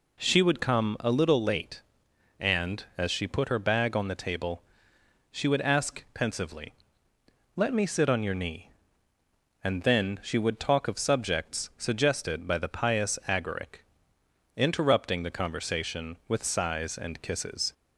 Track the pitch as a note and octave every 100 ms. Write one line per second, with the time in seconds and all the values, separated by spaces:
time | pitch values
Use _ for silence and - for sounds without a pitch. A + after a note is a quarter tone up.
0 | _ _ - F3+ F3+ E3 - A#2+ G#2+ G#2+
1 | A#2+ B2+ E3 C#3 G#2+ G2+ - - _ _
2 | _ _ _ _ G2 F2+ F2 G#2 - -
3 | F2 - G2 - C3+ A#2+ G2+ A2+ A#2 A2
4 | G2 F2+ - F2 F2 E2+ _ _ _ _
5 | _ _ _ - C#3+ C#3 C3+ C#3+ - -
6 | - - A#2 - F2 D#2 D2+ _ _ _
7 | _ _ _ _ _ - A3 A#3 G3 -
8 | C#3 A#2+ G#2 F#2 F2+ E2 - _ _ _
9 | _ _ _ _ _ _ F#2+ F#2 B2+ A#2+
10 | F#2+ G2 - A#2 A2 A2 - C#3 - G2
11 | - C#3 G2 D#2+ - - - _ - A2
12 | C#3+ C3+ - D#2+ F2+ E2+ F2 - A#2 A2+
13 | G#2 - - F#2+ E2+ - - - _ _
14 | _ _ _ _ _ - C#3+ E3+ D3 A#2
15 | - F2+ E2+ - F2 D#2+ - E2 D#2+ E2+
16 | E2 E2+ - A2+ - - E2+ D#2+ D#2+ -
17 | E2+ - - E2+ - - - - _